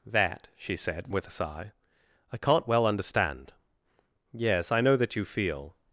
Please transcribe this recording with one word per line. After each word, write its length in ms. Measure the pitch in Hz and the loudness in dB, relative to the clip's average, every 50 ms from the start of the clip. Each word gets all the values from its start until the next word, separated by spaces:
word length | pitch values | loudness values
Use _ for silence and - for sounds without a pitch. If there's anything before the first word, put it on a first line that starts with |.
| _ | _
"That," 420 | 113 110 107 98 85 - - - _ _ | 2 2 2 4 2 0 -8 -16 _ _
she 200 | _ - - 95 | _ -6 -6 -4
said, 380 | 82 - 92 82 85 - - | -2 -2 -4 -4 -4 -6 -2
with 160 | 95 95 - | -4 -4 -2
a 40 | - | -4
sigh, 420 | - - 90 78 76 78 90 104 _ _ _ _ _ _ _ _ _ _ _ _ | -6 -4 -4 -4 -4 -10 -12 -14 _ _ _ _ _ _ _ _ _ _ _ _
"I 60 | - | -12
can't 300 | 117 - 139 151 165 - | -4 2 4 4 4 4
well 180 | 117 113 117 117 | 2 2 4 4
understand. 680 | 107 104 98 92 - - 110 95 80 67 65 67 - _ _ _ _ _ _ _ _ _ _ _ _ _ _ _ _ - | 4 2 0 -4 -2 0 0 0 0 -2 -10 -14 -20 _ _ _ _ _ _ _ _ _ _ _ _ _ _ _ _ -8
Yes, 380 | 113 117 113 98 87 87 - | -2 0 2 2 0 0 0
I 100 | 120 113 | 0 2
know 140 | 120 135 135 | 4 4 4
that 180 | 127 120 - - | 4 2 -2 -2
you 100 | 107 98 | -6 -6
feel." 500 | - - - 101 87 76 69 71 76 _ _ _ _ | -4 -4 -2 -2 -2 -2 -4 -10 -14 _ _ _ _